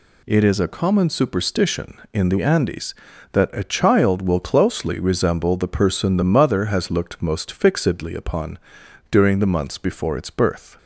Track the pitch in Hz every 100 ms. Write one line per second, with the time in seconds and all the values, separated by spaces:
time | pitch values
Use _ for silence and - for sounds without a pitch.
0 | _ _ - 107 104 98 87 - 170 208
1 | 170 - 131 92 - - 196 - - -
2 | - 104 90 95 107 165 110 - - -
3 | - - - - 95 - - - 185 240
4 | 113 92 92 90 - 131 214 - - 90
5 | 90 90 90 85 87 90 90 - 98 -
6 | 98 92 90 113 147 98 107 101 - 87
7 | 87 - 80 80 - - 98 190 95 87
8 | 82 85 - 82 78 82 - - - -
9 | _ 107 98 98 101 85 67 - 92 -
10 | 82 69 - - 120 - - -